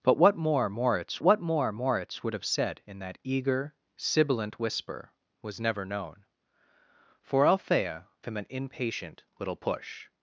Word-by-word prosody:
But - - +6
what 200 - +8
more 155 -8 +2
Moritz 110 -4 -1
what 210 - +7
more 160 -8 0
Moritz 125 +3 -2
would - - -2
have - - -5
said - - 0
in 100 -1 -14
that 95 -1 -9
eager, 135 +2 -1 0.2
sibilant 125 -9 +1
whisper, 115 -1 -4 0.3
was 105 0 -9
never 110 -4 -1
known, 100 0 -7 1.0
for 135 +1 +3
Althea 195 - +2 0.2
him 115 -3 -6
an 105 - -5
impatient 130 -3 -5
little - - -4
push. - - -5
125 Hz, 145 wpm, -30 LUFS, 105-135 Hz, 1.0 s, what